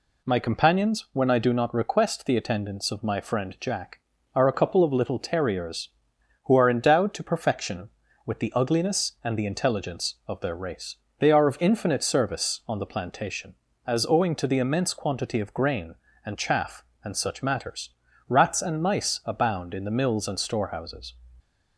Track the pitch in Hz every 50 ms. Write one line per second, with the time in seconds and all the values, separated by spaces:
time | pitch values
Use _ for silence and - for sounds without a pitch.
0 | _ _ _ _ _ 127 123 120 - 123 110 - - 160 175 190 202 220 220 -
1 | - _ _ 131 131 127 127 117 107 123 120 123 120 120 - 117 113 - - 208
2 | 220 208 - - - - 127 110 - - 113 104 101 101 98 98 - - 117 104
3 | - 104 101 98 - - 120 107 98 92 90 _ - - 117 95 87 _ - _
4 | _ _ _ _ _ _ _ 131 131 135 131 - 160 - - 190 175 151 135 123
5 | 123 - 131 117 - - - 165 147 120 98 92 85 82 82 - - - _ _
6 | _ _ _ _ _ _ _ _ _ - 131 131 123 123 120 120 - 147 151 170
7 | 196 208 - - - - 170 - - 143 - - - - 101 87 98 - _ _
8 | _ _ _ _ _ 117 110 - 120 107 - 123 131 127 160 165 175 196 190 -
9 | - - _ _ - 120 110 104 104 101 104 - - 131 113 101 92 98 85 -
10 | - - - _ _ - 98 - - 90 85 87 92 90 80 - - - - _
11 | _ _ _ _ 143 151 151 151 151 143 127 - 175 180 226 - - 180 143 120
12 | - - - 139 117 101 85 - - - - - _ - 113 101 95 - - 107
13 | 90 85 - - 110 95 - - - 92 90 _ _ _ _ _ _ - 120 117
14 | 110 - 160 160 190 175 156 - - 131 135 131 123 131 147 175 185 - - -
15 | - 151 135 117 135 - - 110 104 - _ - 131 143 143 104 82 80 - _
16 | _ _ _ _ _ - 104 - - - 151 113 80 - - - _ _ _ _
17 | _ 107 95 - - 98 - - - 131 139 120 - 95 - - - - _ _
18 | _ _ _ _ _ _ 120 139 165 170 - - - 185 160 156 165 190 208 131
19 | - - - - _ 117 104 - 123 117 104 90 87 87 98 98 98 104 107 120
20 | 139 131 110 107 98 101 98 - - - 120 107 98 - - 82 82 82 - -
21 | - - - - - - - - _ _ _ _ _ _ _